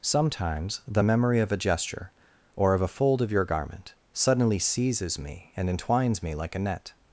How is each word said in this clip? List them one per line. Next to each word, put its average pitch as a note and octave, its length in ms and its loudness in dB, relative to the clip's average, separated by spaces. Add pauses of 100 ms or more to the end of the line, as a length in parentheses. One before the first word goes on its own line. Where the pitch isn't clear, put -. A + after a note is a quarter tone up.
Sometimes F#2+ 840 -2
the G2+ 160 2
memory A#2 400 4
of G#2 100 0
a G#2 60 2
gesture F2+ 560 -2 (420)
or F#2+ 180 4
of F#2 80 2
a F#2 60 2
fold C3+ 340 2
of A2 100 0
your G2 140 4
garment E2 500 -6 (180)
suddenly A#2+ 440 2
seizes A#2 640 -2
me D2 380 -12
and F#2 120 -2
entwines A#2 540 0
me D#2+ 120 -4
like D#2 200 -8
a F#2 40 -4
net! G2 340 -6 (200)